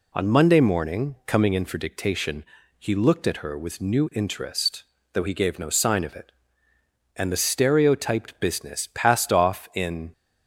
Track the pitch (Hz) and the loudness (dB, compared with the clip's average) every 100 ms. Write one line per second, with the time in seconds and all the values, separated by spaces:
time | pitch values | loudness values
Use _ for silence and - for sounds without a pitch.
0 | _ - 95 127 165 165 117 87 78 92 | _ -4 2 4 6 6 6 2 -2 -4
1 | 143 135 - 107 104 95 92 87 80 - | -6 -10 -2 2 2 2 -2 -6 -8 -4
2 | 104 92 - 76 - - _ _ - 101 | -4 -2 -6 -8 -14 -20 _ _ -4 2
3 | 120 170 107 - 78 73 85 - 95 120 | 2 2 -2 -4 -8 -8 -10 -6 -2 0
4 | 151 110 101 - 65 - - - _ _ | 0 -2 -4 -6 -8 -6 -6 -8 _ _
5 | _ 101 95 90 95 82 78 - 117 104 | _ -4 -4 -2 -2 -2 -4 0 0 0
6 | 78 - - _ _ _ _ _ _ _ | -2 -10 -20 _ _ _ _ _ _ _
7 | _ - 95 90 - - 131 151 147 139 | _ -4 -2 -2 -2 0 2 4 4 2
8 | - 113 - _ 92 - 71 71 - - | 0 -4 -4 _ -4 -4 -10 -10 -10 2
9 | 117 120 - 95 90 98 - 95 87 82 | 2 4 2 4 4 0 -10 -6 -4 -4
10 | 82 _ _ _ | -10 _ _ _